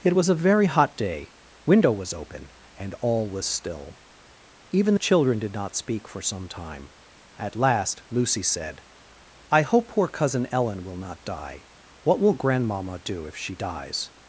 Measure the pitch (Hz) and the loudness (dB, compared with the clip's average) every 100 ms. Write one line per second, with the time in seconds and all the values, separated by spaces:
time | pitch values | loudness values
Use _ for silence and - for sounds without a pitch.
0 | 214 185 175 160 180 208 196 147 143 - | 4 2 2 2 4 4 4 4 2 2
1 | 101 78 73 - - - - 208 151 104 | -4 -4 -10 -18 -20 -6 4 6 6 2
2 | 92 85 73 - 73 - - - 98 - | -6 -10 -10 -14 -16 -20 -20 -10 -10 -2
3 | 120 117 107 95 - - - 78 71 - | 0 0 -2 -4 -4 -6 -6 -10 -12 -18
4 | - - - - - - - 185 208 202 | -20 -20 -20 -20 -20 -20 -2 0 2 2
5 | - 180 131 110 107 101 101 - - 110 | 4 4 4 0 -2 -6 -6 -8 -6 -6
6 | - 98 - 95 92 - 82 73 71 - | -6 -8 -6 -6 -10 -12 -12 -12 -16 -20
7 | - - - - 107 110 131 117 92 - | -20 -20 -20 -8 -8 0 2 2 -2 -8
8 | - 117 123 110 90 87 78 69 - - | -4 -2 0 -2 -2 -4 -6 -12 -20 -20
9 | - - - - - 156 147 233 233 - | -20 -20 -20 -20 2 2 6 2 2 0
10 | 180 - 143 127 123 127 120 95 92 90 | 0 0 0 0 -2 0 -2 -4 -8 -10
11 | 92 - - 85 71 71 - - - - | -10 -10 -10 -10 -10 -14 -20 -20 -20 -2
12 | 151 185 208 139 131 127 117 98 95 90 | 0 4 4 4 2 2 0 -2 -6 -8
13 | - 90 76 - - 92 95 78 69 - | -6 -6 -8 -10 -12 -8 -6 -8 -8 -8
14 | - - | -8 -14